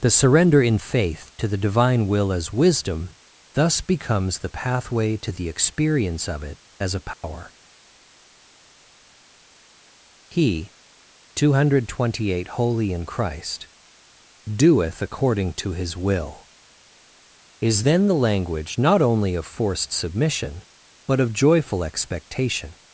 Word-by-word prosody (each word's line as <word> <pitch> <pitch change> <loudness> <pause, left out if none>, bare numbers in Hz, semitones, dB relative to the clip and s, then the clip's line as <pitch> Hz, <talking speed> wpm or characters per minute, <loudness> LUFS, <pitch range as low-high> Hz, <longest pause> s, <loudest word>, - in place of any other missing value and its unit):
The 125 - +4
surrender 140 - +7
in 115 -3 +2
faith 80 -5 -3
to - - -2
the 105 -1 -3
Divine 115 +2 +2
will 100 -1 +1
as 90 +1 -4
Wisdom 100 - +1 0.4
thus 155 +4 +3
becomes 110 - -2
the - - -7
pathway 120 -3 -2
to 110 +2 -7
the 90 -2 -7
experience 95 - 0
of 75 -4 -7
it 75 - -12 0.2
as 100 -1 -3
a - - -3
Power.' - - -12 2.8
He 115 - 0 0.6
two 145 0 +4
hundred 140 -3 +3
twenty 120 0 -3
eight 90 -4 -2
HOLY 115 -5 0
IN 85 -1 -6
CHRIST. - - -6 0.8
doeth 105 - +3
according 100 -4 -1
to 100 - -5
His 85 0 -6
will/ 90 -4 -4 1.1
is 110 -2 +2
then 170 - +4
the 180 -9 +2
language 90 -8 -2
not 175 +11 +5
only 105 -6 +2
of 85 -2 -4
forced - - -3
submission, 145 - -2 0.4
but 135 0 +2
of 120 -4 0
joyful 135 - +3
expectation. 125 +9 -4
110 Hz, 125 wpm, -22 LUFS, 90-135 Hz, 2.8 s, surrender